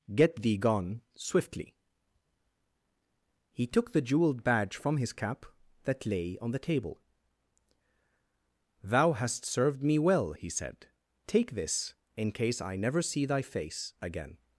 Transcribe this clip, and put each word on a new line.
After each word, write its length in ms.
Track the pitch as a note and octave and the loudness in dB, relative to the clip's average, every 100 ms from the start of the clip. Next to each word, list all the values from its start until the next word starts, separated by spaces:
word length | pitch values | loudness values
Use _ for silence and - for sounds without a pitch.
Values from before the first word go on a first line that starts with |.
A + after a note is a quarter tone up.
| - | -2
'Get 240 | G#2 E3 - | 4 4 4
thee 200 | A2+ G2+ | 0 2
gone 440 | A2+ G#2+ F2+ A2+ _ | 2 2 -2 -8 _
swiftly...' 600 | - - F3+ - - - _ _ _ _ _ _ _ _ _ _ _ _ _ _ _ _ _ _ | -14 0 0 0 -12 -12 _ _ _ _ _ _ _ _ _ _ _ _ _ _ _ _ _ _
He 140 | - B2 | -6 2
took 260 | A3+ A#3+ | 2 2
the 80 | D#3 | 0
jewelled 420 | B2 C#3+ E3+ B2+ | 2 4 4 2
badge 340 | B2 A#2 G2+ - | 2 2 2 -2
from 200 | C#3+ D3+ | 0 0
his 160 | A#2+ | -2
cap 320 | - G#2 B2+ - _ _ _ | -2 -4 -6 -12 _ _ _
that 220 | - C3 | -4 -2
lay 320 | A2+ F#2+ F2 F#2 | 0 -2 -2 -4
on 100 | A#2+ | -4
the 140 | C3 | -4
table. 360 | - D3+ F2+ - _ _ _ _ _ _ _ _ _ _ _ _ _ _ _ _ _ _ | -2 -2 -2 -12 _ _ _ _ _ _ _ _ _ _ _ _ _ _ _ _ _ _
'Thou 300 | F#2+ A#2+ E3 | 0 4 4
hast 320 | A2+ A#2+ - | 2 -2 -4
served 380 | - - C#3 C#3 | -4 2 2 2
me 160 | C#3+ D3+ | 2 4
well,' 340 | D#3+ F#3 F2+ | 4 4 0
he 180 | D2+ F2 | -6 -8
said; 380 | - B1+ - - _ _ _ - | -6 -8 -12 -20 _ _ _ 0
'take 240 | A3 A#3+ | 0 0
this 440 | G#2 D#2+ - - - _ | -4 -2 -4 -6 -14 _
in 160 | - A2 | -4 -4
case 300 | G#2 A#2 A#2+ | 0 -2 -2
I 140 | F#2 | -6
never 260 | F#2+ A2 D#3+ | -2 -2 -2
see 240 | E3 D3+ | -2 -2
thy 160 | C3+ C#3 | 0 -2
face 520 | B2+ G2 D#2 - - _ | -2 -6 -6 -8 -12 _
again.' 380 | F2+ E2 D2 D#2+ _ | -8 -8 -10 -14 _